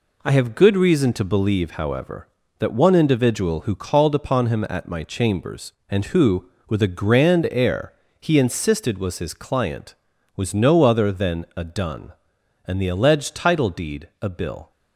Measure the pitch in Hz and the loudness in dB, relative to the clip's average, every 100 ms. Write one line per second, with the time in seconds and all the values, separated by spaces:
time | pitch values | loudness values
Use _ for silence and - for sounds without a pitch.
0 | _ _ 143 135 123 110 196 190 180 151 | _ _ 0 2 0 6 6 6 2 4
1 | 131 - 95 101 98 98 85 - 76 65 | 2 0 0 0 2 0 -2 -4 -6 -6
2 | - - - _ _ _ 107 113 185 180 | -10 -16 -16 _ _ _ -4 2 4 4
3 | 151 123 120 104 90 80 - 98 - 147 | 4 2 2 0 -4 -4 -4 -8 -2 0
4 | 151 147 - 127 117 113 107 90 - 85 | 2 -2 -2 -2 0 -2 -4 -8 -8 -10
5 | 78 - 117 90 64 52 - _ _ 101 | -10 -2 -2 -2 -6 -14 -18 _ _ -6
6 | 101 180 131 90 - _ _ 107 104 87 | 0 2 2 2 -6 _ _ -2 -2 -2
7 | 98 120 160 175 156 123 120 64 - _ | 2 4 4 2 0 -2 -2 -2 -8 _
8 | _ _ - 151 123 - - 214 127 95 | _ _ 0 2 2 0 -2 0 -2 -4
9 | 92 - 82 - - 131 98 65 - _ | -6 -6 -10 -10 -6 -4 -4 -6 -14 _
10 | _ _ _ - 95 104 127 170 131 113 | _ _ _ -8 -4 0 4 4 4 4
11 | 104 92 95 82 85 - 85 104 85 64 | 0 -2 -4 -4 -8 -10 -8 -6 -6 -8
12 | - _ _ _ _ _ - 92 95 92 | -14 _ _ _ _ _ -6 -4 -2 2
13 | 135 156 139 - 175 170 110 87 80 71 | 2 2 -2 -2 0 0 -2 -4 -10 -10
14 | - _ 104 87 82 52 - _ _ | -14 _ -10 -6 -8 -10 -18 _ _